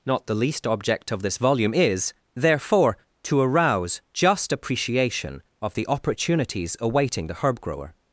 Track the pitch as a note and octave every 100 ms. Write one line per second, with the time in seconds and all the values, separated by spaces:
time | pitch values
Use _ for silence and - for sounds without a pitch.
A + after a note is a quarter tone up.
0 | C3+ C3 - G#2+ C3 - A2+ A2 G#2+ A2
1 | - G#2 G2 - B2+ C3+ G#2+ C3+ D3 F#2
2 | - - _ - D#3+ D3 - G#3 C3+ -
3 | _ _ - C#3+ C3 D3+ D#3+ G2+ F2 -
4 | _ - F3 G3 - C#3+ - B2+ - B2
5 | B2+ - D2+ C#2 _ _ G#2+ - - C#3
6 | - A#2 - C3 B2+ G2 E2+ - A2+ C3+
7 | C#3 - D#2+ E2 C#3+ A#2+ - C#2+ C#2+ _
8 | _